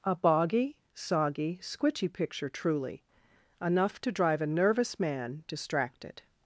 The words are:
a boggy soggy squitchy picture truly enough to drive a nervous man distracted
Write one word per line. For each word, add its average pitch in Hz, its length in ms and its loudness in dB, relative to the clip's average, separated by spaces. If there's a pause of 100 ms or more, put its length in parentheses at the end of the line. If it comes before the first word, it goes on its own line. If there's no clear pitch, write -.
a 190 120 2
boggy 170 600 2 (180)
soggy 156 680 -2
squitchy - 460 -2
picture 156 420 -4
truly 147 540 -2 (580)
enough 180 400 2
to 254 100 -2
drive 165 300 2
a 156 60 0
nervous 202 520 2
man 143 480 -2
distracted - 760 -4 (220)